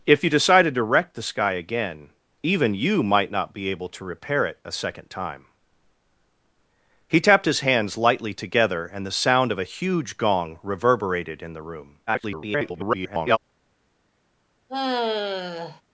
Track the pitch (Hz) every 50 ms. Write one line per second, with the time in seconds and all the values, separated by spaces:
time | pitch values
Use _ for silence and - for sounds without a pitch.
0 | _ - 147 143 - 202 151 147 - - 185 185 175 160 127 123 113 107 127 156
1 | 180 - _ 120 110 - - 127 107 101 92 90 85 92 113 120 110 92 78 76
2 | 73 71 _ _ _ _ _ _ - 160 196 180 143 113 101 95 123 185 214 185
3 | 123 101 101 101 98 - 101 98 85 80 - 104 98 95 95 85 90 90 - -
4 | 95 90 85 - - - 143 143 113 82 80 _ _ 101 - - - 92 - -
5 | - _ - 95 92 82 73 67 69 _ _ _ _ _ _ _ _ _ _ _
6 | _ _ _ _ _ _ _ _ _ _ _ _ _ _ _ _ _ _ _ _
7 | _ _ - 165 - 202 202 202 - 160 139 - 139 131 131 117 107 98 - 113
8 | 113 117 127 - 113 110 98 - 113 92 - 120 113 101 92 85 82 85 98 101
9 | 98 95 - - - 139 127 127 131 120 104 90 95 - - - 170 190 185 170
10 | 131 95 - - 113 107 98 90 85 80 80 - - 98 101 85 117 123 127 107
11 | 104 95 90 90 82 80 78 76 85 82 82 80 78 80 82 78 71 71 73 _
12 | _ 113 110 107 - 107 95 78 78 107 101 98 - - 90 82 101 104 120 92
13 | 92 90 101 85 80 73 - - _ _ _ _ _ _ _ _ _ _ _ _
14 | _ _ _ _ _ _ _ _ _ _ _ _ _ _ 254 269 269 262 254 240
15 | 233 226 220 208 208 202 190 190 180 180 170 165 170 156 151 - _ _